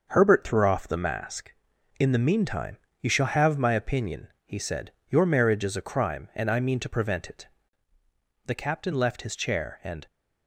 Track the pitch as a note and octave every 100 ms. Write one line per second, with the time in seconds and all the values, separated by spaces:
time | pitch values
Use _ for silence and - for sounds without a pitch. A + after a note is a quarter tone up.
0 | _ - G3+ F#3 - A2 G2+ F#2+ - E2+
1 | F2 A1+ - - - _ _ _ _ _
2 | C3+ B2 B2+ A3 F#3 D#2+ G#1 G#2 _ _
3 | A#2 - C3 D3 D#3 C#3+ B2 A2 - C3+
4 | G#2 C#2+ - _ _ G#2 - C#2 - _
5 | _ C#3+ F3+ C#3+ A#2 G#2+ G2+ F#2+ - C#3
6 | G2+ C#2 D2+ - A2 A#2 B2+ B2+ - A#2+
7 | G#2+ F2 - - - _ _ _ _ _
8 | _ _ _ _ - A#2+ C#3+ D#3+ C3+ C3
9 | B2 - A2 - - F#2 C2 - F2+ E2
10 | - _ _ _